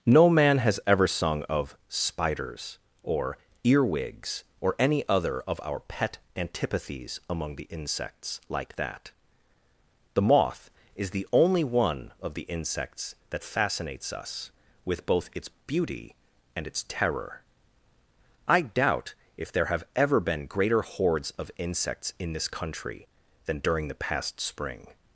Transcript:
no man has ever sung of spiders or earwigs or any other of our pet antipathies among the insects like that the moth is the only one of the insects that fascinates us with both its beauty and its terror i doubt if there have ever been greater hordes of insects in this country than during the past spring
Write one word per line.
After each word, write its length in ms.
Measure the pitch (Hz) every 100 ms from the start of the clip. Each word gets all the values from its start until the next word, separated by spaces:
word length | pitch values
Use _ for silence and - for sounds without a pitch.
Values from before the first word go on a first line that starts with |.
no 240 | - 143 170
man 280 | 165 147 139
has 220 | 113 - -
ever 180 | 98
sung 380 | 92 - 82 76
of 340 | - 76 71 - _
spiders 920 | - - - 82 69 64 58 - - _ _
or 340 | - 78 67 73 _ _
earwigs 800 | 117 139 123 76 62 57 - - _ _
or 160 | 95 -
any 240 | 135 151 -
other 360 | 98 82 65 -
of 120 | 92
our 160 | 76 69
pet 380 | - - 113 - _
antipathies 840 | - 87 - - 92 - 69 60 - -
among 260 | 85 76
the 120 | 71 -
insects 720 | 82 73 - 55 _ - - _
like 280 | 73 65 -
that 340 | 67 - - _ _ _ _ _ _ _ _ _ _
the 80 | -
moth 480 | 101 139 67 - - _ _
is 160 | - 95
the 160 | 98 92
only 320 | 123 175 185
one 480 | 139 120 98 71 57 -
of 140 | 87
the 80 | 80
insects 720 | - 85 78 - 65 - - - _
that 140 | -
fascinates 680 | - 117 104 - 82 67 -
us 400 | 50 - - - _ _ _
with 200 | - 85
both 240 | - 90 -
its 140 | 87 - _ -
beauty 480 | 156 170 62 57 _ _ _ _
and 100 | -
its 180 | 82 - -
terror 560 | - 95 67 50 - _ _ _ _ _ _ _ _ _ _ -
i 140 | 175
doubt 520 | 135 123 135 67 - - _ -
if 140 | 80
there 140 | 90
have 180 | 82 87 -
ever 240 | - 143 131
been 280 | 90 78 71
greater 340 | 98 101 117
hordes 500 | - - 92 78 73 -
of 140 | 78 -
insects 540 | 87 85 - - - -
in 160 | 85
this 140 | 78 -
country 600 | - 80 - - 52 - _ _ _
than 140 | - 76
during 280 | 85 80 76
the 80 |
past 460 | 67 - 71 - -
spring 460 | - - 71 57 - - _